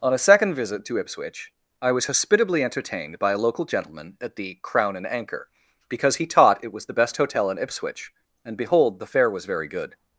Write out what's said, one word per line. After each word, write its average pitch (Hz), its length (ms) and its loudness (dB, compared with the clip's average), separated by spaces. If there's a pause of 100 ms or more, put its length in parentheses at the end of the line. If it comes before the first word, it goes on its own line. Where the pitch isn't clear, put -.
On 131 120 4
a - 20 -2
second 196 380 6
visit 104 300 -4
to 117 120 -4
Ipswich - 560 -8 (260)
I 127 120 2
was 123 160 0
hospitably 185 580 2
entertained 90 540 -6
by 101 140 2
a 101 60 0
local 117 280 0
gentleman 82 560 -6
at 120 140 -10
the 92 260 -10
"Crown 104 340 0
and 92 100 -10
Anchor," - 440 -8 (400)
because 123 260 0
he 165 100 -4
taught 135 380 4
it 113 80 -10
was 104 140 -12
the 98 80 -12
best 117 240 2
hotel 110 320 0
in 95 80 -4
Ipswich, - 520 -8 (360)
and 113 100 -10
behold 120 440 2
the 107 60 -10
fare 123 240 2
was 92 140 -6
very 85 240 -4
good! 78 280 -8 (220)